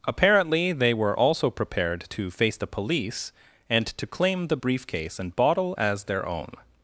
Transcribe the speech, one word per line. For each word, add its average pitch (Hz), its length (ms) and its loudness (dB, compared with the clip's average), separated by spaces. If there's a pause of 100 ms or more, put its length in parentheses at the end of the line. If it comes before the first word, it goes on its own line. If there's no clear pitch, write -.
Apparently 180 680 4
they 123 220 4
were 107 220 2
also 135 340 2
prepared 87 600 -4
to 95 200 -4
face 110 260 0
the 98 100 -4
police 110 680 -6 (360)
and 113 160 2
to - 220 -8
claim 185 400 0
the 156 100 0
briefcase 127 640 -4
and 90 160 -6
bottle 175 420 2
as 101 260 0
their 95 240 -4
own. 85 240 -6 (320)